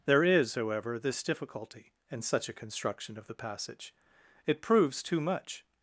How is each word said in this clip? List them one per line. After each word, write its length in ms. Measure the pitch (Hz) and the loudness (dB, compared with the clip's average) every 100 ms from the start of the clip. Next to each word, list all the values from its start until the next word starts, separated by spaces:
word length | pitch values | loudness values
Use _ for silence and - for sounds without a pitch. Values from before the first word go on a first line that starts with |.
"There 180 | - 143 | 6 6
is, 320 | 175 180 117 | 8 6 4
however, 420 | 127 110 107 113 117 | 0 -2 -2 -4 -4
this 260 | 135 123 | -4 -4
difficulty 680 | - 156 139 107 110 113 _ _ _ | -4 -6 -6 -10 -12 -16 _ _ _
in 120 | 123 | -8
such 260 | - 120 - | -2 -2 -2
a 60 | |
construction 640 | - 110 - 110 - - 110 | -12 -12 -4 -4 -6 -12 -14
of 100 | 104 | -14
the 80 | |
passage: 600 | 110 117 101 - - - _ _ _ _ _ - | -10 -8 -8 -10 -12 -18 _ _ _ _ _ -2
it 160 | 151 | -2
proves 400 | - 226 151 - | 4 6 6 2
too 180 | - 165 | -4 -2
much. 440 | 156 185 - - _ _ | 0 -4 -8 -16 _ _